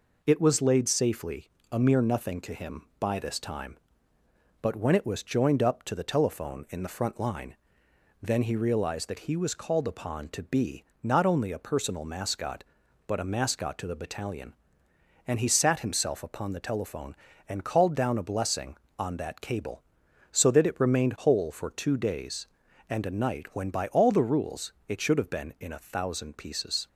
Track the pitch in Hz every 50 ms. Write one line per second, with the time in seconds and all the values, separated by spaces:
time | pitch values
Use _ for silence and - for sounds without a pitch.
0 | _ _ _ _ _ 147 151 - 160 156 147 - 135 131 131 131 120 - - -
1 | 127 120 110 - - 85 73 69 - _ _ _ _ _ 117 113 123 131 135 131
2 | 117 113 120 117 - 90 90 87 - - 82 - 87 73 71 73 - _ _ _
3 | 104 101 101 95 - 73 - - - - 82 71 67 64 64 _ _ _ _ _
4 | _ _ _ _ _ _ _ _ _ _ _ _ - 113 - 110 101 131 170 202
5 | - 120 98 - - - - 120 127 147 147 123 - 120 127 - - - 104 87
6 | 85 - - 143 151 101 - - 82 71 67 67 73 _ - 87 92 92 - -
7 | 120 113 - - 107 120 98 71 64 64 - _ _ _ _ _ _ _ _ _
8 | _ _ _ _ - - 113 117 117 110 117 110 113 117 117 110 98 82 82 82
9 | - - 101 - - - 156 170 180 160 - - - - 165 160 139 104 - -
10 | - 87 78 76 73 76 - - 87 _ - 131 123 76 67 - _ _ _ _
11 | - 113 123 160 - - 135 131 110 95 85 - - - 151 139 - - 92 85
12 | 78 80 80 90 101 - - - 82 71 65 - - _ _ _ _ _ _ _
13 | _ - 104 95 90 92 101 117 131 135 - - - 76 - - - 90 85 78
14 | 87 - - - 101 101 95 69 64 60 - _ _ _ _ _ _ _ _ _
15 | _ _ _ _ _ - 123 113 123 120 - - - 151 165 - - 104 - -
16 | - 87 73 - - 92 - - 107 101 92 85 - - 113 107 98 - - 80
17 | 71 69 - _ - - - _ _ - 98 98 - - - 165 180 180 151 135
18 | 127 123 120 113 90 104 101 107 113 - - - 65 67 71 _ _ _ _ -
19 | 98 92 90 85 85 78 - - - - 127 107 82 - 60 - _ _ _ _
20 | _ _ _ _ _ _ - - - 135 120 151 156 175 - - 131 127 127 127
21 | 127 127 113 - - 151 135 101 85 80 - - - 80 - - - 147 143 120
22 | 101 107 85 69 64 64 - - - _ _ _ _ _ _ - _ _ 113 110
23 | 101 95 90 101 123 127 87 73 78 - - 107 95 98 90 92 95 - - 147
24 | 214 247 208 180 127 113 147 147 104 - - - - - _ _ _ - 104 -
25 | - - 156 151 104 - - 80 73 73 - _ - 87 78 76 - - - 95
26 | 92 92 85 - 76 76 73 - - 76 73 - - - - - - _ _